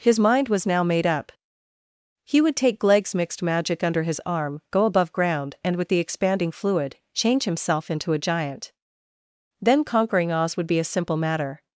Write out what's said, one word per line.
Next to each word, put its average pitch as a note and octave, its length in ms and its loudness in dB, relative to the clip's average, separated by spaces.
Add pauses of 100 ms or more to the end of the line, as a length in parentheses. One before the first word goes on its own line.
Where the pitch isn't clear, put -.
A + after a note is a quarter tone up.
His A#3 160 4
mind A#3+ 320 2
was G3+ 160 0
now F3+ 160 2
made E3+ 240 0
up. D#3+ 260 -2 (920)
He D4 160 2
would D#4 140 2
take A#3+ 240 0
Glegg's G3+ 340 2
Mixed F3 300 -4
Magic E3+ 400 -2
under E3+ 180 0
his D#3+ 240 -4
arm, D3+ 460 -4
go G#3 160 2
above F#3 260 2
ground D#3 500 -2
and F3+ 120 0
with F3 140 -4
the F3+ 100 2
Expanding F3+ 520 -2
Fluid E3+ 440 -2 (180)
change B3+ 300 0
himself E3+ 480 -2
into D#3+ 200 -4
a D3+ 80 0
giant. D3+ 520 -6 (880)
Then C4 220 4
conquering G#3+ 480 0
Oz E3 260 0
would F3 80 -2
be E3 140 0
a D#3+ 140 -4
simple E3+ 240 -2
matter. D#3+ 440 -4 (200)